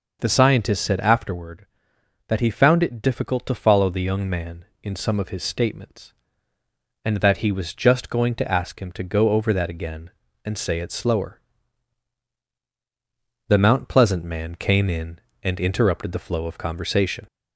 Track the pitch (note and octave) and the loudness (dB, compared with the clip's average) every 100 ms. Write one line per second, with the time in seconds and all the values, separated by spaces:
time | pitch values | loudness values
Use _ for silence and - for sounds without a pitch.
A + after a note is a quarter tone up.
0 | _ _ A2+ - C3 C3 G#2 G2+ - F#2+ | _ _ 0 4 6 4 2 -2 0 0
1 | G#2 A#2 - F2+ E2+ E2 _ _ _ _ | 4 2 0 -10 -10 -16 _ _ _ _
2 | _ _ _ A2 A#2 - C#3 E3+ E3 A#2 | _ _ _ 0 0 4 4 4 0 0
3 | C3 - - B2+ - C3+ A2+ G2+ G2 F2+ | -2 -2 -4 -4 -4 0 4 4 4 0
4 | F#2 G2 G2 F2 E2+ F2 - _ G#2 F#2+ | -2 -2 -2 -4 -6 -12 -18 _ -10 -4
5 | - G#2 F#2+ F#2 - - A#2 - F#2+ - | -2 -2 -4 -6 -6 -2 -4 -4 -16 -20
6 | - _ _ _ _ _ _ _ _ _ | -20 _ _ _ _ _ _ _ _ _
7 | A2+ G2+ G2+ F#2+ G#2+ F#2+ E2+ - B2 B2+ | -2 2 4 4 0 -2 -6 2 2 2
8 | - A#2+ A#2+ A#2+ - F#2 F2+ - F#2 - | -2 -2 -2 -2 0 -2 -2 -10 -12 -8
9 | F2+ G#2 A2 A2 A2 F#2+ F2 E2 E2 D#2+ | -2 2 2 2 0 -2 -2 -6 -8 -8
10 | E2 _ _ _ - G#2+ - E2+ E2+ - | -14 _ _ _ -8 -6 -4 -4 -4 -4
11 | A#2 A2 F#2 - _ _ _ _ _ _ | 0 0 -2 -14 _ _ _ _ _ _
12 | _ _ _ _ _ _ _ _ _ _ | _ _ _ _ _ _ _ _ _ _
13 | _ _ _ _ _ G2+ G#2 C3 - C3+ | _ _ _ _ _ 4 4 2 2 2
14 | A2 F#2 E2+ E2 E2 E2+ - G2+ G2 E2 | 4 2 -4 -8 -8 -6 0 2 2 -2
15 | E2 E2 _ _ F#2+ F2+ F2+ F#2 A2 E2+ | -6 -12 _ _ -6 -2 -2 2 0 0
16 | F2 F2 - E2+ E2 - E2+ E2+ F2 G2+ | -4 -8 -6 -6 -6 -8 -8 -6 -2 0
17 | F#2+ - - _ _ | 0 -4 -14 _ _